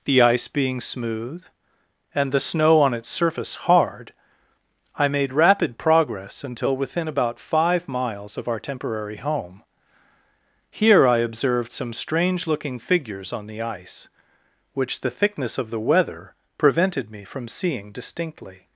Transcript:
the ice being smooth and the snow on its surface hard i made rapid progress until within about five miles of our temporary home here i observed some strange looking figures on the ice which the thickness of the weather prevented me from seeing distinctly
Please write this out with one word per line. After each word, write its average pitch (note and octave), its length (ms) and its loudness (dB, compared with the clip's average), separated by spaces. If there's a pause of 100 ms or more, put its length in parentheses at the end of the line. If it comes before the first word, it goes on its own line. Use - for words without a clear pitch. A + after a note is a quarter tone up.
the C3 160 6
ice A#2+ 260 4
being C3 340 -2
smooth A#2 600 -6 (720)
and C#3+ 160 0
the C3+ 80 2
snow D#3 420 4
on C3 140 2
its A#2 120 -8
surface - 460 -2
hard B2 600 2 (840)
i C#3+ 120 2
made C#3 240 0
rapid D#3+ 460 4
progress C3 680 0
until C3 320 -2
within C#3 320 -4
about B2+ 320 -2
five E3+ 480 0
miles A#2 480 -6
of A#2+ 120 -6
our A2+ 120 -2
temporary A2 580 -6
home G#2 440 -6 (1120)
here G3+ 360 6
i A#2+ 120 4
observed A#2 520 0
some A#2+ 220 -6
strange F3 540 -2
looking D3 320 -4
figures A2+ 520 -2
on G#2+ 140 -6
the G#2+ 160 -8
ice G2 480 -8 (640)
which - 280 -4
the B2+ 100 -2
thickness D3+ 480 -2
of A2 100 -6
the A2+ 100 -4
weather A2 540 0 (240)
prevented C#3+ 540 2
me G#2 120 -14
from A#2+ 240 -10
seeing A#2 440 -4
distinctly A2 720 -8 (100)